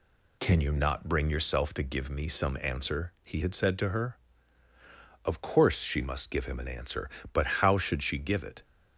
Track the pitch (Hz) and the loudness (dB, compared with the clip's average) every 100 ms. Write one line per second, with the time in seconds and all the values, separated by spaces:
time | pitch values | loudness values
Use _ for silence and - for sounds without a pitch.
0 | _ _ _ _ - 85 73 73 73 - | _ _ _ _ 4 4 4 2 2 0
1 | 80 78 76 73 - 73 67 - 67 67 | 0 0 2 0 2 2 0 -4 -4 -4
2 | 69 69 78 - 71 65 71 64 - 76 | -4 -4 0 2 2 -2 -4 -2 -2 -2
3 | 87 _ - 98 92 92 98 92 101 107 | -6 _ -8 -4 0 2 2 0 -2 -2
4 | 123 - _ _ _ _ _ _ - - | -4 -8 _ _ _ _ _ _ -20 -20
5 | - - - 82 - - 139 - - - | -20 -8 -6 -6 0 6 6 4 0 -2
6 | 65 62 - 69 64 62 62 62 62 - | -2 -4 -2 -4 -4 -6 -6 -6 -6 -6
7 | - - - 78 69 - 98 98 - 71 | -6 -12 -4 -2 0 2 4 4 2 -2
8 | - 71 71 101 55 - - _ _ | -2 -4 -2 -4 -4 -16 -20 _ _